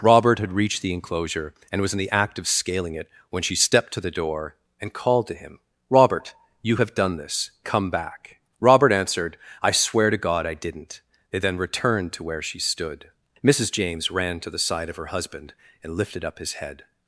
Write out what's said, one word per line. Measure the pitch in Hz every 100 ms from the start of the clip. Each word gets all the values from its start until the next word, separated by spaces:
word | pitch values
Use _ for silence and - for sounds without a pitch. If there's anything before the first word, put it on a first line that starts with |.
Robert | 110 117 117 110
had | 104
reached | 92 104 -
the | 95
enclosure | 87 - 85 82 82 76 _ _
and | 95
was | 98
in | 101
the | 95
act | 104 104 -
of | 90
scaling | - - 92 87
it | 80 - _ _
when | 113
she | 110
stepped | 90 - 120 -
to | -
the | 92
door | 85 80 78 78 _ _ _
and | 104
called | - 123 123 110
to |
him:' | - 73 - _ _ _
Robert, | 131 127 85 - - _ _
you | 110
have | 113 107
done | - 95 82
this, | 73 - - _
come | - 107 95
back." | 85 80 - - - _ _
Robert | 117 131 135
answered: | 98 95 - 82 - - -
'I | 98
swear | - - 113 107
to | 104
God | 87 85 80
I |
didn't." | 78 85 80 71 - _ _ _
They | 95
then | 98 90
returned | 90 - 123 113 85
to | -
where | 82 80
she | 76 87
stood. | - - 82 73 - _ _ _
Missus | 123 - 110
James | - 90 82 -
ran | 92 90 85
to | -
the | -
side | - 82 82
of |
her | 85 80
husband | 92 87 73 73 _ _ _
and | 80 85
lifted | 101 90
up | 80 -
his | 76
head. | - 73 71 _ _